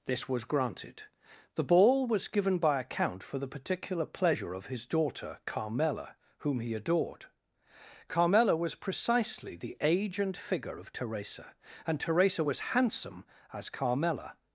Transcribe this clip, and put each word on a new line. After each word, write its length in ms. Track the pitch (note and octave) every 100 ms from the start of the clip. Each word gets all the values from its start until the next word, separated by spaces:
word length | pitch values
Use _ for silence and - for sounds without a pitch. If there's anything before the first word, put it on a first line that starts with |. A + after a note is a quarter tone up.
This 220 | - B2+ -
was 160 | B2+
granted. 600 | A#2 C#3+ B2+ - - - - _ _ - _
The 80 | -
ball 440 | C#3 F3 G#3+ C4+ B3
was 200 | G#3+ -
given 300 | G#3 F#3+ F3+
by 220 | D#3 C#3
a 40 |
Count 400 | B2 - E3 F#2+
for 140 | - C3+
the 100 | C3+
particular 580 | C3+ - F#3 - F3+
pleasure 480 | D#3 - F3 D#3 F#2
of 120 | F#2 -
his 180 | B2+
daughter 540 | - D#3+ D3 - D#2+ -
Carmela, 720 | - C3 A2 A#2 D#3 G2 C#2+ - _ _
whom 200 | D3 C3
he 140 | A#2
adored. 540 | A2 A2 E3+ F#2+ - - _ _ _ _ - - - -
Carmela 480 | E3+ E3+ G3+ A#3
was 200 | E3 E3+
precisely 800 | - - - - A#3+ A3 - -
the 220 | F2 A2+ -
age 400 | D3+ F#3 G#3 F3+
and 160 | G3
figure 440 | F#3 - F3 - D2+
of 160 | -
Teresa, 640 | - A#2 G#2+ G#2 - - _ - - -
and 120 | D3+
Teresa 460 | - E3 F#3+ F3
was 280 | D3+ B2+ - B3
handsome 480 | C4 - - F2+ - - _
as 180 | G#2+ -
Carmela. 680 | - C3 B2+ E3+ B2 C#2 - _